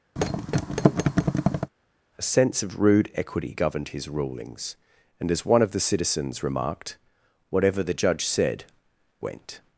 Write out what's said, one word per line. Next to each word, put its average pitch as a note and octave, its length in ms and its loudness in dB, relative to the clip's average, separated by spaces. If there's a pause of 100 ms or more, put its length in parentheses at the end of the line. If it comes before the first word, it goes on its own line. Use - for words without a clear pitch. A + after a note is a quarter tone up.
(2250)
A - 40 -10
sense - 420 2
of F2 160 -8
rude G#2 360 6
equity - 420 -4
governed D2+ 320 -2
his C#2+ 200 -8
rulings, C2 680 -6 (440)
and F2 100 -2
as E2 140 0
one A#2 180 6
of G2 100 2
the G2 80 0
citizens D#2 640 -2
remarked, C2+ 540 -4 (540)
"Whatever F#2+ 320 2
the E2+ 120 -2
judge F2 300 0
said, - 400 -2 (560)
went." - 400 -12 (160)